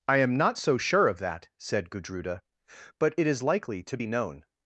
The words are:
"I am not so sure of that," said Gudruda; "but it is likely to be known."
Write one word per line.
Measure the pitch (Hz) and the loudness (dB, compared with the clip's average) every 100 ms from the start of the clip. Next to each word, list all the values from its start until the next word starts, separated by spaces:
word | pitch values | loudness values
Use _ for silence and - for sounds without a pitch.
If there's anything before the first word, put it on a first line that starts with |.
| - | 4
"I | 135 | 4
am | 127 | 4
not | 127 185 - | 4 2 2
so | - 127 | 0 0
sure | - 185 156 | 2 4 4
of | 90 | 2
that," | 92 85 - _ | -4 -6 -12 _
said | - 107 85 | -4 -4 -4
Gudruda; | 101 85 92 87 87 _ _ _ - - _ | -10 -8 -8 -6 -8 _ _ _ -20 -20 _
"but | 156 151 | 0 2
it | 156 | 0
is | 131 | 0
likely | 131 196 135 98 | 0 -2 -2 -8
to | 87 | -8
be | 123 113 | -6 -2
known." | 120 113 71 _ _ | -2 -4 -8 _ _